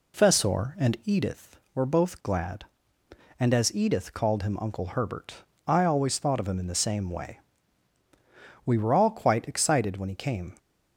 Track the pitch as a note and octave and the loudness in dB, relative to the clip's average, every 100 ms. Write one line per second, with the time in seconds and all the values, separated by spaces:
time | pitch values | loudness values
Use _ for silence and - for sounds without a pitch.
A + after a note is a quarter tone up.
0 | _ - G#3 E3+ G#2 F#2+ B2 F#3 B2+ A2 | _ 4 6 6 2 0 -4 0 0 0
1 | - G3+ - - - - _ C3 C3 E3 | -2 0 0 -6 -16 -20 _ -4 2 2
2 | F3+ - - F#2 F2 F#2 - _ _ _ | 2 -4 -4 -2 -4 -10 -16 _ _ _
3 | _ - _ _ B2 A#2+ A2+ - A2 A2+ | _ -20 _ _ 2 2 2 0 0 0
4 | - - A2 G#2+ G#2 G2 G#2+ - F2+ - | -4 -2 0 0 -2 -2 -4 -6 -6 -4
5 | G#2 - - - _ _ - E3 F3+ C#3+ | -4 -6 -12 -20 _ _ 0 2 2 0
6 | C3+ - D3 B2+ G2 F#2+ F2+ F2 A2+ G#2 | 0 -2 -2 -2 -2 -4 -4 -2 -2 -2
7 | F#2 E2+ D2 - _ _ _ _ _ _ | -4 -6 -10 -16 _ _ _ _ _ _
8 | _ _ _ - - - - A#2 G#2+ D3+ | _ _ _ -20 -20 -8 0 2 4 4
9 | A3 A3 B2 A2+ - - - D3 G#2+ G2 | 4 2 2 2 -2 -4 2 2 0 -4
10 | F#2+ F#2+ D3 G#2 F2 - _ _ _ | -8 -6 -6 -6 -8 -14 _ _ _